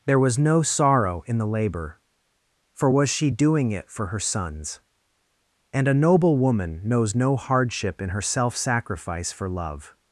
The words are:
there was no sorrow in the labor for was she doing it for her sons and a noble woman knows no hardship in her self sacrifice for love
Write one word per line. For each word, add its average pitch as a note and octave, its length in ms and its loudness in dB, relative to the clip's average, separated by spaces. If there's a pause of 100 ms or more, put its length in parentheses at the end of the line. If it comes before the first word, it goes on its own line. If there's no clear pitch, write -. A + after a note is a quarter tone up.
there C3+ 140 4
was C3 200 2
no D#3 220 4
sorrow B2+ 640 2
in A#2 100 0
the A2 80 0
labor G2 540 -4 (720)
for C#3 160 0
was C#3 220 4
she D3+ 200 0
doing D3 440 2
it F2+ 180 -8
for G#2+ 160 -6
her G2 140 -6
sons D#2 600 -6 (920)
and C3+ 160 0
a C#3 60 2
noble D#3+ 440 4
woman G2 460 0
knows A2+ 300 0
no B2+ 220 2
hardship A#2+ 640 -2
in G2 100 -4
her G2 120 -4
self A#2+ 340 -2
sacrifice G2+ 760 -6
for G2 160 -8
love D#2+ 460 -8 (180)